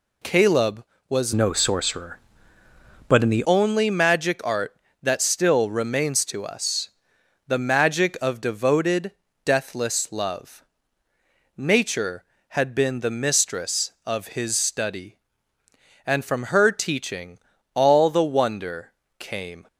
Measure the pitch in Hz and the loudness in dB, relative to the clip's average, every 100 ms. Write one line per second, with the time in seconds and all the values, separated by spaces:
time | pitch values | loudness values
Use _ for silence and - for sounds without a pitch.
0 | _ _ - 175 208 151 110 107 - _ | _ _ 0 4 4 4 2 -2 -18 _
1 | _ 131 120 110 107 85 - 92 - 90 | _ -2 0 2 2 2 0 0 -2 -6
2 | 87 - _ _ _ _ _ - - - | -14 -18 _ _ _ _ _ -20 -20 -20
3 | - 120 113 110 - 185 214 214 220 185 | 2 4 6 2 4 4 4 2 0 2
4 | 165 170 165 170 - 107 101 _ _ _ | 2 2 0 -4 -4 -4 -4 _ _ _
5 | 131 131 - - 175 135 107 110 113 131 | -2 -2 -2 2 4 4 2 -2 -2 -2
6 | 151 139 - 104 101 - - - - _ | 0 -2 -4 -6 -10 -6 -6 -4 -8 _
7 | _ _ _ _ - 127 127 135 156 156 | _ _ _ _ -4 -4 0 2 2 2
8 | 180 - 131 117 120 104 127 151 165 175 | -2 0 -4 -2 -6 0 2 2 2 -2
9 | 190 _ _ _ - 135 - 123 117 - | -4 _ _ _ 0 0 -2 -6 -4 -2
10 | - 107 101 90 - - _ _ _ _ | -4 -4 -6 -6 -12 -20 _ _ _ _
11 | _ _ _ _ _ - 143 226 226 - | _ _ _ _ _ -8 0 2 2 -4
12 | 98 90 _ _ _ - 135 123 135 127 | -4 -8 _ _ _ -4 -2 0 0 0
13 | 117 113 139 139 - 95 85 - - _ | -4 -2 0 0 0 -4 -6 -4 -6 _
14 | - 113 98 - 117 - - - 107 98 | -6 -6 -6 -8 -4 -2 -4 -4 -6 -6
15 | 95 _ _ _ _ _ _ _ _ _ | -14 _ _ _ _ _ _ _ _ _
16 | - 139 - 127 123 190 208 208 - 135 | -2 -2 -2 -6 0 4 4 2 -6 -6
17 | - 92 87 87 _ _ _ 131 139 147 | -6 -10 -12 -20 _ _ _ 2 6 6
18 | 160 165 160 135 120 107 92 85 - _ | 4 2 2 2 0 -2 -8 -10 -14 _
19 | _ _ - 104 90 85 82 | _ _ -10 -8 -8 -14 -20